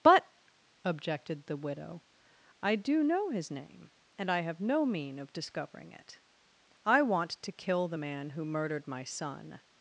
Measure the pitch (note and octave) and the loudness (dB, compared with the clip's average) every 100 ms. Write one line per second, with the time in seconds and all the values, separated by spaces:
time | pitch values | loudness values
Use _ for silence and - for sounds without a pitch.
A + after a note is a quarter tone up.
0 | D#4 F4+ - _ _ _ _ _ F#3 D#3 | 10 8 6 _ _ _ _ _ -4 -2
1 | - D3+ - D3+ - D3 D3 C#3+ D#3 E3+ | -2 -4 -4 -8 -6 -6 -6 -6 -10 -14
2 | _ _ - - - _ G3 A3 A#3 D#4 | _ _ -20 -20 -20 _ 0 0 2 2
3 | D4 F4 G4+ A3 D#3 C3+ D#3 - - _ | 2 2 0 -4 -4 -10 -12 -18 -20 _
4 | _ - F#3 F3 E3 E3 G#3 D4+ C#4+ F#3 | _ -6 0 0 0 -4 0 2 2 0
5 | C#3 C3+ C#3 - - D#3+ C#3+ - E3 - | -4 -8 -10 -10 -8 -8 -8 -12 -18 -20
6 | - - _ _ _ _ _ _ G#3+ C4 | -20 -20 _ _ _ _ _ _ 4 6
7 | C4+ F#3 E3 - - - - F3+ F3 D#3+ | 6 2 0 -6 -12 -8 0 0 0 -4
8 | D3 C#3+ D3 D3 D#3 D#3 D#3 D3+ C#3+ B2+ | -6 -6 -6 -6 -4 -2 -2 -4 -6 -10
9 | C3 - D3+ C3+ D#3 D3 _ _ | -8 -8 -8 -10 -14 -18 _ _